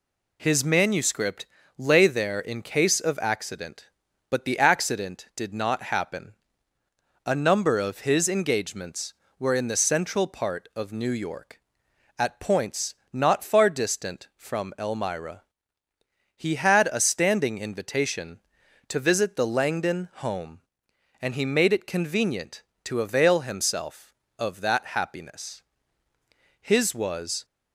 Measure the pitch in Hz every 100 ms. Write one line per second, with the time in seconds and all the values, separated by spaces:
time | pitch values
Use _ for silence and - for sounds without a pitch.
0 | _ _ _ _ 156 147 147 160 208 196
1 | - - 101 - - _ _ - 131 156
2 | 190 117 104 101 - 117 - - 185 -
3 | 160 143 110 110 - 87 82 - - _
4 | _ _ _ 127 - 123 143 180 - 113
5 | 95 90 - - 107 107 110 123 - 104
6 | 87 90 - _ _ _ _ _ _ _
7 | _ _ - 139 151 202 170 110 101 -
8 | 143 151 170 196 151 113 95 101 87 -
9 | - _ _ _ 131 127 120 107 - 156
10 | 180 202 190 - 107 90 - 113 101 110
11 | 120 120 90 - _ - _ _ _ _
12 | _ - 123 _ - 190 107 - - -
13 | _ 127 143 - - 214 214 143 110 -
14 | 98 90 - _ - 113 98 - 107 110
15 | 98 85 82 90 _ _ _ _ _ _
16 | _ _ _ _ 160 147 180 202 214 120
17 | - - 175 214 135 107 107 98 95 135
18 | 139 - 82 85 _ _ _ _ _ 147
19 | 135 180 202 - 117 120 143 165 170 175
20 | 180 - 131 95 80 82 _ _ _ _
21 | _ _ 127 127 135 143 180 196 - 180
22 | 160 196 214 104 82 - _ _ - 123
23 | 107 127 165 175 127 98 - 85 78 -
24 | - _ _ - 113 92 104 117 - -
25 | 90 90 80 - - - _ _ _ _
26 | _ _ _ _ _ _ - 220 226 117
27 | 101 85 85 - - _ _